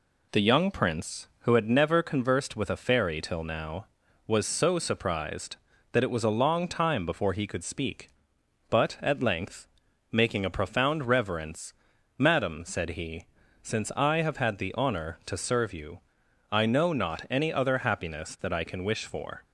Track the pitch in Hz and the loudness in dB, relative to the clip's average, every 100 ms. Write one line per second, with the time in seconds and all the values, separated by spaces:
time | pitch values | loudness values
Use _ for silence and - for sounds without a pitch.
0 | _ _ _ 107 104 135 190 - 95 80 | _ _ _ 2 6 6 4 2 0 0
1 | - - - _ - 117 107 127 147 170 | -6 -12 -16 _ 4 4 6 4 6 2
2 | 165 143 123 131 - 110 101 92 - 127 | 2 0 2 0 0 -4 -2 -2 2 2
3 | 92 78 - 85 80 80 78 82 - _ | 2 -2 -4 -4 -4 -6 -6 -8 -10 _
4 | _ _ - 110 - - 160 175 - 104 | _ _ 0 0 0 2 2 2 -2 -2
5 | 98 80 78 85 - - _ _ _ 120 | -2 -2 -4 -8 -10 -16 _ _ _ 0
6 | 120 117 110 107 143 170 175 - 165 135 | 2 2 0 4 2 2 -2 0 0 0
7 | 85 - 101 90 101 92 - - 127 - | -2 0 0 0 -4 -6 -8 -4 -6 -6
8 | - _ _ _ _ _ _ 113 151 - | -18 _ _ _ _ _ _ 2 2 0
9 | - 143 120 85 101 - - _ _ _ | -2 0 0 0 -4 -10 -20 _ _ _
10 | _ 110 117 107 95 - 95 123 135 160 | _ 2 2 2 -2 -2 -2 2 2 0
11 | 120 127 101 82 78 - - _ _ _ | 2 2 2 -4 -6 -10 -16 _ _ _
12 | _ - 143 160 95 78 85 - 87 87 | _ 0 2 4 0 -6 -6 -4 -4 -4
13 | 82 82 - _ _ _ - 113 104 - | -8 -8 -12 _ _ _ -6 -4 -2 0
14 | 143 160 160 135 120 98 95 - 135 95 | 0 2 -2 0 -2 0 -6 0 0 0
15 | 78 - - 98 - 123 113 82 76 85 | -6 -10 -8 -6 0 0 0 -6 -12 -16
16 | _ _ _ _ _ 104 113 127 175 147 | _ _ _ _ _ 2 4 4 2 0
17 | 87 80 - 131 156 135 131 131 120 101 | -2 -2 -2 -2 0 0 0 0 0 -2
18 | 82 78 78 - 95 87 82 92 95 110 | -4 -8 -10 -8 -4 -2 -4 -4 -2 -4
19 | - 80 78 - _ | -4 -8 -8 -14 _